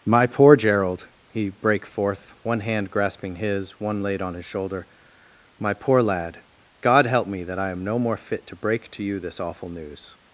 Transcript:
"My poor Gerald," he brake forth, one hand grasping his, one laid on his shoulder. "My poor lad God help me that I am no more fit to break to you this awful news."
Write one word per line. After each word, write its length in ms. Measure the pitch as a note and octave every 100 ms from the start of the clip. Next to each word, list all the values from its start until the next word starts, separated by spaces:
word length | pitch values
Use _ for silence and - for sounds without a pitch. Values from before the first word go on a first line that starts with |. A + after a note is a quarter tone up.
"My 200 | - A#2+
poor 300 | B2 - C#3+
Gerald," 520 | C#3+ G#2+ G#2 F#2+ F2+ - _ _
he 200 | A2+ G2+
brake 360 | G2 A2 G2+
forth, 480 | - - G2+ G2 - -
one 200 | A2 A2+
hand 280 | G#2 A2 G2
grasping 460 | G#2 G2+ - G2
his, 440 | F2 G#2 G2 F#2 -
one 220 | G#2 G#2
laid 200 | G2 G2
on 120 | F#2
his 120 | F2
shoulder. 420 | - G2+ F#2+ F#2 F2 _ _ _ _ _ _ _
"My 140 | G#2+
poor 280 | G2+ - C3
lad 380 | A2 F2+ E2+ - _ _ _ _
God 240 | A#2+ C3
help 220 | B2 B2 F#2+
me 160 | G2
that 160 | F2 F2+
I 100 | F#2+
am 140 | F2+
no 160 | F#2+ A#2+
more 180 | A#2+ G#2+
fit 300 | - G#2+ -
to 100 | F2+
break 340 | G#2 A2+ -
to 120 | -
you 160 | G2+ G2
this 200 | E2+ -
awful 280 | F2 F2 F2+
news." 480 | E2+ D2+ D2 - - _